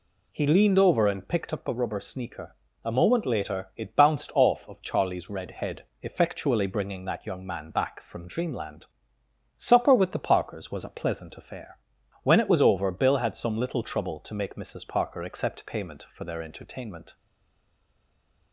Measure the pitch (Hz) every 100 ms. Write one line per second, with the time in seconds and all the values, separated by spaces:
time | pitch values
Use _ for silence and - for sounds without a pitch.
0 | _ _ _ - 143 175 208 190 190 123
1 | 104 98 - 170 - 147 - 120 117 104
2 | - 135 117 - 87 _ _ _ 120 117
3 | 180 240 139 110 98 95 - - 113 -
4 | 147 156 - 147 120 82 - 101 - 107
5 | 95 90 - 101 92 - 101 82 - _
6 | - - 175 - 151 117 98 104 98 95
7 | 92 85 - 92 92 82 80 104 82 -
8 | - - 87 - 170 107 78 76 - _
9 | _ _ _ _ _ _ - 240 247 254
10 | 185 156 - 101 - 82 - 98 - -
11 | 139 101 85 - - 95 - - _ _
12 | _ _ 127 180 226 160 131 95 95 90
13 | 131 135 117 - 117 110 123 131 - 113
14 | 92 78 - 104 98 - 92 90 - 101
15 | 90 87 87 - 120 - - 113 90 76
16 | - - 85 82 80 - - - 120 85
17 | - - _ _ _ _ _ _ _ _
18 | _ _ _ _ _